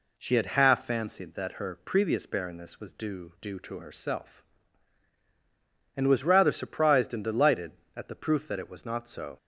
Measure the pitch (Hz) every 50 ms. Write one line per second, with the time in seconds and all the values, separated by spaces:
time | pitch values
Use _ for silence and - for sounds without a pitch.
0 | _ _ _ _ - - 127 117 101 - - 139 139 135 127 - - - 120 113
1 | 110 107 - - 90 82 - 101 95 92 - - 104 95 87 _ _ - - 196
2 | 208 180 127 98 - _ - 101 92 90 87 85 87 85 - _ 107 - - -
3 | 113 107 98 92 87 82 85 _ - 104 98 92 - - 98 87 85 - - -
4 | - 151 131 87 - - - - _ _ _ _ _ _ _ _ _ _ _ _
5 | _ _ _ _ _ _ _ _ _ _ _ _ _ _ _ _ _ _ _ 139
6 | 135 135 139 123 135 165 180 190 190 151 131 - - - - - 156 156 147 131
7 | 117 - - 110 101 113 107 117 143 151 127 92 87 80 - _ _ _ _ 120
8 | 107 - 113 _ - - 156 143 - - 104 92 90 - 92 87 - 117 117 120
9 | 120 - - - 78 73 67 _ _